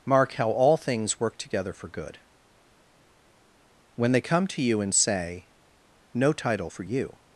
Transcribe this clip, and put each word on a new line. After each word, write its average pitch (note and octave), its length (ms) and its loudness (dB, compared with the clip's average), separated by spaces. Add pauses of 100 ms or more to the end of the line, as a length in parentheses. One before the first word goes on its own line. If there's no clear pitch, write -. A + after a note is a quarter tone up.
Mark C3+ 280 4
how A#2 160 0
all B2+ 280 4
things A2 420 -4
work A2 180 -4
together F#2+ 360 -6
for - 140 -14
good. D#2 320 -12 (1800)
When A#2+ 160 2
they B2+ 100 4
come F3+ 260 0
to - 140 -6
you A2+ 200 2
and G2 140 -2
say F#2 540 -2 (640)
"No C3+ 200 2
title G2+ 360 -4
for F2+ 180 -12
you. G2 360 -6 (160)